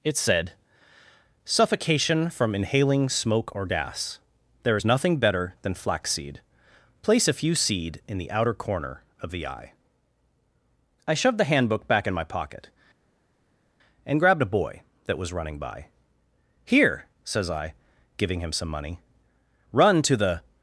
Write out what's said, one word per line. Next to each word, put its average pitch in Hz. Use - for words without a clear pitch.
It 151
said: 87
Suffocation 165
from 110
Inhaling 139
Smoke 113
or 98
Gas., 82
There 110
is 101
nothing 135
better 92
than 95
flaxseed. 78
Place 226
a 147
few 160
seed 85
in 101
the 87
outer 113
corner 78
of 80
the 82
eye. 64
I 156
shoved 233
the 156
Handbook 120
back 110
in 98
my 82
pocket, -
and 143
grabbed 180
a 104
boy 78
that -
was 87
running 78
by. 67
"Here," 233
says 95
I, 78
giving 90
him 82
some 82
money, 76
"run 165
to 143
the 92